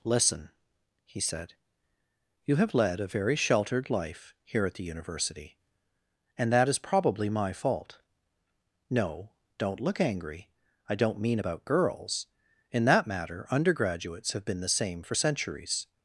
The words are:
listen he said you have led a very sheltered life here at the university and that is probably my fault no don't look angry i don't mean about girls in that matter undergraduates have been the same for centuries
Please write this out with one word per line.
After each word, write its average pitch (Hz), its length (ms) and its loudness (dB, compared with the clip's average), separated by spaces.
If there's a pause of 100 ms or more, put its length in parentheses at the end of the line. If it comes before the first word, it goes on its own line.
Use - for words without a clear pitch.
listen 113 460 2 (560)
he - 140 -10
said 85 340 -4 (920)
you 143 100 4
have 208 180 2
led 98 260 4
a 101 80 -2
very 107 280 0
sheltered 123 540 2
life 85 440 -4 (100)
here 107 220 0
at 92 100 -2
the 98 80 -8
university 80 760 -8 (800)
and 117 140 2
that 123 160 6
is 139 120 0
probably 110 500 2
my 104 240 0
fault - 480 -4 (880)
no 95 420 -2 (260)
don't 98 220 -2
look 170 220 -2
angry 90 500 -4 (380)
i 107 60 0
don't 107 240 0
mean 113 200 0
about 92 280 -4
girls - 600 -2 (440)
in 117 140 2
that 165 220 6
matter 87 440 -6
undergraduates 107 840 0
have 104 120 -6
been 92 160 -2
the 92 80 -4
same 87 340 -2
for - 140 -6
centuries 95 760 -2 (160)